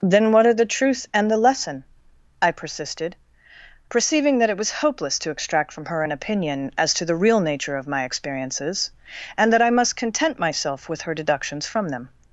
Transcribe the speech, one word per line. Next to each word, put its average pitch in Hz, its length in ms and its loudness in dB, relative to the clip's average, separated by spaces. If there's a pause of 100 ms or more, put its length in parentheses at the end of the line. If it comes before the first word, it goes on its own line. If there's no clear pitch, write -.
"Then 208 280 6
what 220 160 8
are 233 80 6
the 226 100 4
truth 262 480 0
and 214 160 2
the 220 80 2
lesson?" 220 460 2 (580)
I 175 80 4
persisted, 165 640 -8 (720)
perceiving 277 520 2
that 226 100 4
it 202 80 -2
was 214 140 -4
hopeless 277 480 -2
to - 100 -4
extract 151 420 -2
from 156 140 -14
her 160 180 -4
an 151 120 -2
opinion 143 640 -4
as 160 160 0
to - 120 -4
the 165 120 0
real 214 240 4
nature 147 340 -4
of 135 100 -8
my 139 200 -4
experiences 139 880 -6 (460)
and 220 140 4
that 226 100 4
I 233 100 4
must 240 260 2
content 247 420 -2
myself 151 500 -4
with 160 120 -6
her 165 120 -6
deductions 151 540 -4
from 208 220 -2
them. 131 220 -8 (220)